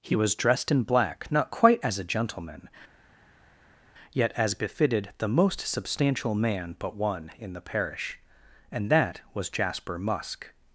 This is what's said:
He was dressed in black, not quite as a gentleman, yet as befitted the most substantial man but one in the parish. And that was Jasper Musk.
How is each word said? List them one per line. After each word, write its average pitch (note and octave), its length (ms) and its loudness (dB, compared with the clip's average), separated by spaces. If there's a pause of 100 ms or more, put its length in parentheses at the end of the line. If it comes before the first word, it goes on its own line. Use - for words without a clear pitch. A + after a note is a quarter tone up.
He - 120 0
was G#2+ 180 2
dressed - 380 2
in C#3 100 6
black, A#2 500 0
not D3+ 200 0
quite A#3 320 6
as G#2 160 -2
a F2 140 -6
gentleman, F2 560 -6 (1400)
yet A#2+ 240 2
as G#2+ 180 0
befitted A2 640 0
the A2 80 -2
most E3+ 320 2
substantial B2 760 -2
man G2+ 440 -2
but G2+ 160 -6
one F#2+ 420 -4
in G2 160 -10
the F2+ 80 -10
parish. - 600 -4 (500)
And G#2 220 -4
that A#2+ 280 2 (140)
was G2 140 -4
Jasper F2+ 500 -4
Musk. - 540 -4 (220)